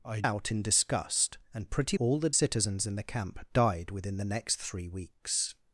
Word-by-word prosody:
I 110 -3 -6
out 105 0 -1
in 110 -2 -2
disgust, 110 -3 +3 0.2
and 105 -4 -9
pretty 145 +7 0
all 140 -5 +2
the 160 -1 0
citizens 110 -9 +3
in 100 - -5
the 105 - -5
camp 110 -4 -8
died 100 -8 +2
within 100 0 -7
the 100 - -5
next 105 +2 -1
three 90 -3 -8
weeks. 90 -1 -3
105 Hz, 190 wpm, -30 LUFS, 100-115 Hz, 0.2 s, disgust